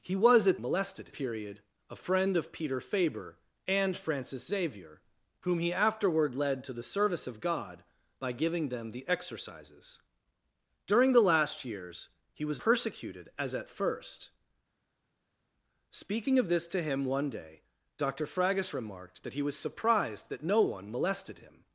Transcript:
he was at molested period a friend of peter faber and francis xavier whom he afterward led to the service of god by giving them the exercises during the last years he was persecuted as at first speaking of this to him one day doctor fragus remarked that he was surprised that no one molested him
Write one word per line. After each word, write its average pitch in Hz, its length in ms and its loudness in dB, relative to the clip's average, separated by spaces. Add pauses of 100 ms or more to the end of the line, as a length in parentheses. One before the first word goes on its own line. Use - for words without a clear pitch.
he 180 140 -2
was 220 320 8
at 190 140 4
molested 156 480 -2
period 110 540 -6 (300)
a 113 40 -10
friend 185 400 0
of 170 160 0
peter 131 300 -4
faber 113 560 -2 (300)
and 190 280 0
francis 139 520 -4
xavier 113 560 -4 (380)
whom 175 180 0
he 170 140 0
afterward 175 640 2
led 135 280 0
to 131 100 -8
the 120 80 -6
service 196 460 0
of 113 120 -8
god 107 440 -4 (380)
by 127 100 -2
giving 156 380 0
them 113 240 -6
the 127 160 -8
exercises 92 920 -6 (880)
during 247 240 6
the 240 100 8
last 160 440 4
years 92 460 -8 (220)
he 151 120 -8
was 151 160 -2
persecuted 214 800 0
as 135 160 -2
at 113 160 -6
first - 600 -4 (1600)
speaking 233 480 0
of 196 100 2
this 170 180 2
to 180 160 0
him 139 220 0
one 139 240 0
day 80 320 -10 (360)
doctor 139 280 -2
fragus 185 480 0
remarked 104 500 -8
that 123 100 -8
he 139 100 -2
was 143 140 0
surprised 156 720 0
that 135 140 -8
no 196 180 2
one 104 300 0
molested 143 480 -2
him 76 260 -20 (100)